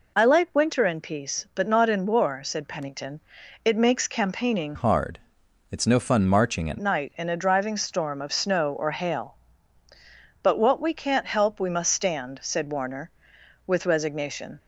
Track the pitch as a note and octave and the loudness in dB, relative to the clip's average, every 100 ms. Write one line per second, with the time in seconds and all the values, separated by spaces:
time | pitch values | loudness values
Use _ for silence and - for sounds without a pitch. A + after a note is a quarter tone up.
0 | _ - A#3 D#4+ F4 C#4+ D#4 - G3+ D#3+ | _ 4 6 6 4 2 2 2 0 0
1 | - D3+ C#3 - - - F#3+ A3 A3+ G3+ | -6 -8 -6 -8 -6 -4 2 4 4 2
2 | F#3 A3+ D#3+ C3+ C3+ D#3+ C#3+ D#3 C#3 C3+ | 2 2 2 -2 -6 -8 -8 -10 -10 -10
3 | C3+ D3+ _ - - - - G#3+ A#3 B3+ | -10 -12 _ -20 -20 -2 0 4 4 2
4 | - - G3 - B3 G#3 D3 D3 A#2 E2 | -2 -2 -2 0 -2 0 -4 -2 2 2
5 | - E2+ _ _ _ _ _ G2+ A2 B2 | 0 -10 _ _ _ _ _ -4 2 2
6 | - A#2+ F#2+ G2 A#2+ - D#2+ - G3+ E3+ | 4 2 4 4 2 0 -4 -4 -2 -2
7 | C#3+ - E3+ E3+ F#3 F#3+ G#3 G#3+ - F#3 | -4 -8 -6 -2 2 2 0 -6 -4 -4
8 | D#3 C#3+ C#3+ - G3+ F#3 D3 C#3+ D3+ D3+ | -4 -6 -6 -4 -2 0 0 -2 -4 -4
9 | F3 C#3+ G2+ - _ _ _ _ _ - | -4 -4 -6 -16 _ _ _ _ _ -20
10 | - - - _ G3 - A3 C4+ D#4+ D#4 | -20 -20 -20 _ 2 4 2 2 -2 -4
11 | C#4 C4+ C4 G#3+ G#3 G#3+ F#3 F3 E3+ - | -2 -2 0 2 2 0 -2 -2 -2 0
12 | F#3+ D3+ B2+ C3+ - E3+ D3 C#3+ C3 C3+ | -2 -2 -8 -12 -4 -4 -4 -4 -4 -8
13 | D#3+ _ _ - - _ - F3+ F3+ D#3+ | -12 _ _ -20 -20 _ -2 -2 2 0
14 | D#3 D3 C#3+ - - D3 | 0 -4 -8 -8 -12 -14